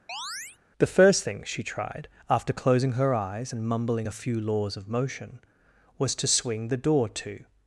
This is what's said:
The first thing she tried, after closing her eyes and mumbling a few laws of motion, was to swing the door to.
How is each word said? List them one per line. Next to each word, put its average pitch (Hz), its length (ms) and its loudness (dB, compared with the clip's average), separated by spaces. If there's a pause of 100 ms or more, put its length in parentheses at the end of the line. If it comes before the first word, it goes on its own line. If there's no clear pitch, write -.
(800)
The - 80 4
first 190 360 6
thing 107 240 -8
she - 180 -8
tried, - 460 -8 (220)
after 123 200 2
closing 127 420 2
her 131 200 2
eyes 107 400 -4
and 113 160 -4
mumbling 117 420 0
a 107 60 -4
few 117 260 -2
laws 107 380 0
of 98 100 -12
motion, 120 540 -4 (580)
was 135 180 0
to - 100 -2
swing 113 420 0
the 131 80 0
door 131 320 2
to. 101 360 -10 (220)